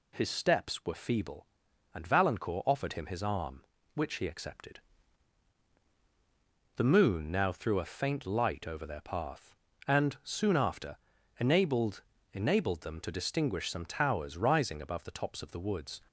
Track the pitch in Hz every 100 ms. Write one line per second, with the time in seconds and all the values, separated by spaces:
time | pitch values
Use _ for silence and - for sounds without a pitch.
0 | _ - 147 - - 156 - - - 85
1 | - 117 95 71 _ _ _ _ _ 87
2 | 82 156 185 107 - 87 - 139 90 -
3 | 76 87 104 101 73 67 _ _ _ -
4 | 156 - 87 - - - - - _ _
5 | _ _ _ _ _ _ _ _ _ _
6 | _ _ _ _ _ _ _ - 120 190
7 | 156 85 76 92 98 - 117 98 82 -
8 | 139 139 92 107 117 71 - 80 78 76
9 | - 90 76 - - _ _ _ - 143
10 | 147 - - - 214 165 107 - 73 73
11 | _ _ _ - 123 170 180 127 113 -
12 | _ _ _ 98 113 208 139 85 82 80
13 | - 85 - - 147 85 - 87 85 -
14 | 143 101 71 82 117 160 127 76 76 85
15 | - - - - - 87 98 92 73 -
16 | _